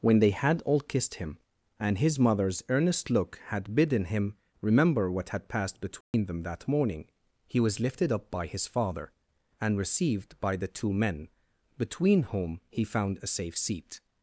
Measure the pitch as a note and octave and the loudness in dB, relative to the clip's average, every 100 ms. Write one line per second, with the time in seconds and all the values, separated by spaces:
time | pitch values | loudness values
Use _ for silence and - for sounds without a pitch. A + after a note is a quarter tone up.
0 | A#2 A2 G#2 F#2+ C#3 E3 - D3 - C3 | 6 6 6 4 0 0 2 0 0 -4
1 | - - D#2+ - _ _ _ _ G#2 F#2+ | -4 -6 -10 -10 _ _ _ _ -2 2
2 | D#3 C#3 A#2+ G#2 F#2+ F#2 - C3 E3+ F3 | 0 4 4 4 0 -2 -2 0 2 0
3 | - A#2 F2+ - - G#2 G2 A2+ D#3 A#2+ | 0 0 0 -8 -8 -6 -2 0 2 2
4 | F2 G#2+ G2+ - _ _ G#2+ A2+ E3 B2+ | 0 -2 -2 -6 _ _ 2 4 4 2
5 | F#2 F#2 F2+ G2 _ A2 G2 - G2 - | 0 -2 -4 -8 _ -4 -4 -6 -10 -10
6 | _ A#2 G2 E2+ E2+ E2+ - D3 B2 D#2 | _ -2 -2 -4 -6 -8 -2 0 0 -4
7 | - _ _ _ _ B2 A2+ G2+ A#2+ - | -12 _ _ _ _ 2 2 2 -4 -2
8 | E3+ A2 - F#2 E2+ G2 - B2 G#2 D#2+ | -2 -2 -4 -8 -6 -6 -4 -2 -2 -4
9 | D2 _ _ _ _ _ A2 G2+ F#2+ - | -10 _ _ _ _ _ 0 0 0 0
10 | E3+ G#2 - - G2 F#2+ F#2+ - G#2+ G2 | 0 0 -6 -6 -4 -2 -4 -4 -2 0
11 | A2 D#2 D#2 _ _ _ _ - A#2+ - | 0 -2 -10 _ _ _ _ -8 -8 0
12 | F#3 G3 B2 G2+ E2+ E2+ _ - G#2+ A2+ | 4 4 2 -4 -4 -6 _ -4 -2 -2
13 | G2 F#2+ - - F2 - - F2+ - - | -2 -4 -6 -6 -6 -6 -6 -6 -8 -20
14 | _ _ | _ _